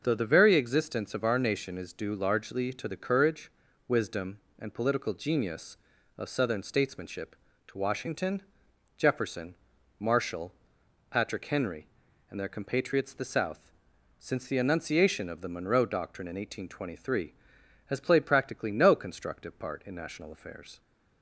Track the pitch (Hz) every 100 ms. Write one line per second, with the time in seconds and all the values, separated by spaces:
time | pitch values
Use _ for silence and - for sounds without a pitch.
0 | - 113 110 160 214 170 120 139 156 120
1 | 104 107 113 127 123 98 - 90 90 -
2 | 104 104 98 107 110 123 127 127 104 95
3 | - 127 151 160 - _ _ _ - 120
4 | 104 104 95 104 _ _ 107 - 123 135
5 | - 92 143 160 98 78 - - _ _
6 | _ - 107 - 120 107 - 139 139 -
7 | 90 - 82 _ _ _ - 98 98 104
8 | - 156 185 196 - _ _ _ _ _
9 | 151 - 107 - 85 - _ _ _ _
10 | 107 120 - 85 87 _ _ _ _ _
11 | _ 123 113 107 - 151 113 78 - _
12 | _ _ _ 101 98 - 98 127 127 139
13 | 131 - 131 127 87 - _ _ _ _
14 | _ _ - 127 - 131 127 160 - 156
15 | 196 - 90 82 90 87 92 123 113 98
16 | 85 - 87 92 104 - 92 - 90 80
17 | - 120 78 _ _ - _ _ _ 139
18 | - 165 - 139 - - 110 104 180 170
19 | 98 - 85 - 82 _ 82 73 - 90
20 | 80 - 78 78 82 80 - - _ _
21 | _ _